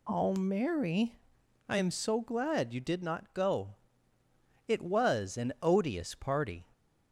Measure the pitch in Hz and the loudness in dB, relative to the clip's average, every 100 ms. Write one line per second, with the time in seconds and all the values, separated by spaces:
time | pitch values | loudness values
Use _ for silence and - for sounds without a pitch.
0 | - 180 185 190 190 196 269 330 185 175 | -2 0 2 0 0 0 0 0 0 0
1 | 233 - _ _ _ _ - 208 185 - | 0 -4 _ _ _ _ -2 0 0 0
2 | - 226 226 233 285 285 120 123 127 180 | 0 0 0 -2 0 0 0 -2 -2 -2
3 | 170 165 - - 190 139 98 101 _ _ | -2 -6 -6 -2 0 0 -2 -12 _ _
4 | _ _ _ _ _ _ - 214 175 208 | _ _ _ _ _ _ -2 -2 2 2
5 | 240 120 95 120 120 - 165 185 165 90 | 4 2 0 -4 -4 0 4 4 4 -4
6 | 85 - - 139 143 87 - _ _ _ | -6 -8 -2 -2 -2 -6 -16 _ _ _
7 | _ | _